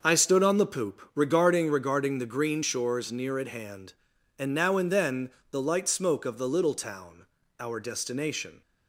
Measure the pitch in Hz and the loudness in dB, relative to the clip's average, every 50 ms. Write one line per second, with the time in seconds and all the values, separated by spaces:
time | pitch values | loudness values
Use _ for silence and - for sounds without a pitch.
0 | - 160 170 156 - - 185 190 196 196 202 202 196 202 - 143 110 98 - - | 4 4 4 4 6 6 6 6 6 4 4 4 2 0 0 -4 -4 -4 -6 -12
1 | - - _ 147 147 139 160 165 175 175 175 175 165 156 147 139 123 135 135 143 | -20 -8 _ 0 2 4 4 6 6 6 4 4 2 2 0 0 0 0 0 0
2 | 135 139 139 131 123 113 110 135 151 156 151 156 151 - - 127 120 120 120 123 | 0 -2 -2 -4 -6 -4 -2 -2 -2 0 0 -2 -2 -2 -2 -2 0 0 -2 -2
3 | 113 - 117 123 127 131 135 135 131 120 120 117 110 101 101 98 95 92 _ _ | -4 -6 -6 -6 -4 -4 -4 -4 -6 -6 -8 -10 -10 -12 -14 -14 -16 -20 _ _
4 | _ _ _ _ _ _ _ - 135 139 139 156 170 185 196 190 180 175 185 202 | _ _ _ _ _ _ _ -8 -4 -2 0 0 2 2 2 2 2 2 2 2
5 | 175 139 131 127 127 127 - _ _ _ - 139 135 147 165 185 185 - - - | 2 2 -2 -4 -6 -8 -12 _ _ _ -6 -4 -2 0 -2 0 0 -2 -2 0
6 | 185 180 151 - - 131 113 113 131 127 139 180 175 151 - - - 113 101 95 | 2 0 0 0 -2 -6 -4 -4 -4 0 0 2 2 2 0 -2 -8 -8 -10 -12
7 | 90 87 85 87 95 _ _ _ _ _ _ - 123 120 117 113 104 123 139 139 | -16 -18 -20 -20 -20 _ _ _ _ _ _ -10 -8 -6 -6 -6 -6 -6 -6 -6
8 | - - 123 135 151 156 127 - - 87 76 - _ _ _ _ _ | -6 -4 -4 -2 -2 -4 -4 -4 -8 -8 -12 -20 _ _ _ _ _